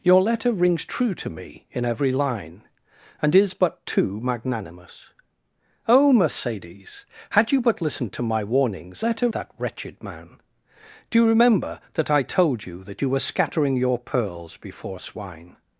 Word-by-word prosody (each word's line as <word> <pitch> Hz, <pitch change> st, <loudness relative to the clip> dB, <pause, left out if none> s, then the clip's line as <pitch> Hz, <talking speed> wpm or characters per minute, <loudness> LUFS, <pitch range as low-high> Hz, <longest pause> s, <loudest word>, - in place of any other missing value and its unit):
Your 185 Hz, +1 st, +7 dB
letter 230 Hz, +3 st, +1 dB
rings 180 Hz, -5 st, +2 dB
true 245 Hz, -5 st, -1 dB
to -, -, -6 dB
me 80 Hz, -, -13 dB
in 120 Hz, -, -3 dB
every 120 Hz, +3 st, 0 dB
line, 115 Hz, -, -3 dB, 0.6 s
and 150 Hz, +3 st, +2 dB
is 195 Hz, 0 st, +6 dB
but 180 Hz, -2 st, -1 dB
too 100 Hz, +2 st, 0 dB
magnanimous. 115 Hz, -8 st, -6 dB, 0.8 s
Oh 270 Hz, +5 st, +7 dB
Mercedes! 110 Hz, -, -1 dB, 0.3 s
had 215 Hz, +2 st, +4 dB
you 275 Hz, -2 st, +4 dB
but 235 Hz, -5 st, +1 dB
listened 140 Hz, -, -2 dB
to -, -, -4 dB
my 110 Hz, -2 st, -1 dB
warnings 105 Hz, -, -2 dB
letter 230 Hz, +1 st, +1 dB
that -, -, -6 dB
wretched -, -, -7 dB
man. -, -, -12 dB, 0.7 s
Do 230 Hz, -, +4 dB
you 230 Hz, -, +6 dB
remember 225 Hz, -2 st, +3 dB
that 155 Hz, -1 st, -1 dB
I 145 Hz, -2 st, +4 dB
told 145 Hz, -, +1 dB
you 90 Hz, +1 st, -11 dB
that 100 Hz, +7 st, -10 dB
you 140 Hz, -, +1 dB
were 135 Hz, +1 st, +1 dB
scattering 135 Hz, 0 st, 0 dB
your 125 Hz, -1 st, +1 dB
pearls 95 Hz, -9 st, -4 dB
before 95 Hz, -1 st, -10 dB
swine? 90 Hz, -4 st, -11 dB
130 Hz, 160 wpm, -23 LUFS, -, 0.8 s, Your